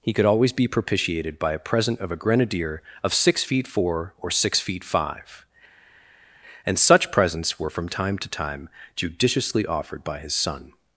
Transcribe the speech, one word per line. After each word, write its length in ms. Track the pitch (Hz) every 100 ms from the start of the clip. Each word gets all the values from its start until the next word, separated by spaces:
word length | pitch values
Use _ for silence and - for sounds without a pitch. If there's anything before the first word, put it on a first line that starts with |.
He 120 | -
could 120 | 107
always 260 | 104 110 127
be 160 | 127 120
propitiated 680 | - - 98 - 82 80 76
by 160 | 80
a 60 | 78
present 400 | - 113 113 117
of 120 | 90
a 40 |
grenadier 680 | 85 110 117 117 90 80 78 - -
of 100 | 95
six 300 | - 180 170
feet 240 | - 131 127
four 460 | - 87 82 85 _
or 120 | 87
six 280 | - 104 -
feet 240 | - 90
five; 640 | - 90 73 - - - _ _ - _ _ - _ _ _ - - -
and 140 | - 95
such 320 | - 180 -
presents 480 | - 92 82 82 -
were 120 | 78
from 180 | - 85
time 280 | - 95 98
to 100 | -
time 400 | - 76 71 69 - -
judiciously 720 | - 87 80 123 139 - 110 92
offered 380 | 80 - 71
by 160 | 80 73
his 160 | 87 -
son. 380 | - 69 - _ _